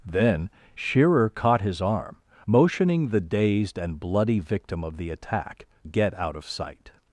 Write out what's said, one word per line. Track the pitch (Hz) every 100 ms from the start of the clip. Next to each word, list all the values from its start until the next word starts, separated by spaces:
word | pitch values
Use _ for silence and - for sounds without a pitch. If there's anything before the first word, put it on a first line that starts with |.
Then | 92 90 117 82 87 _ _
Shearer | - - 127 160 156 110
caught | - 120 120
his | 101 90
arm, | 95 107 - - _ _ -
motioning | 120 175 - 180 170 139
the | 104
dazed | 82 104 107 101 104 -
and | 87 76
bloody | 87 101 110 110
victim | 82 101 - 85
of | 82 80
the | 82
attack | 80 - 107 - - - _
get | 78 107 104
out | 87 82 76
of | -
sight. | - 71 73 - _ _